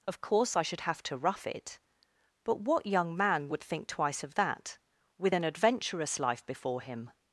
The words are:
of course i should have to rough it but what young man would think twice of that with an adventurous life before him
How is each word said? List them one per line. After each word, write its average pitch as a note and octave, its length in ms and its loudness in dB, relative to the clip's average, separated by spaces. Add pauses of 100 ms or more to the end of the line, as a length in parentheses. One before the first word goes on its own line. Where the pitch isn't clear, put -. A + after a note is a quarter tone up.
of - 140 -6
course A3+ 340 2
i - 60 6
should - 200 -4
have - 220 -2
to C#3 140 -6
rough E3+ 280 0
it - 340 -8 (640)
but A3+ 180 0
what C#4 240 2
young F3 300 2
man E3+ 340 2
would D3 120 -2
think - 260 -6
twice D3 360 0
of C#3+ 120 -12
that - 420 0 (400)
with F#3 180 2
an F3 100 4
adventurous E3+ 760 2
life B2 280 0
before B2+ 340 -4
him A#2+ 300 -10 (220)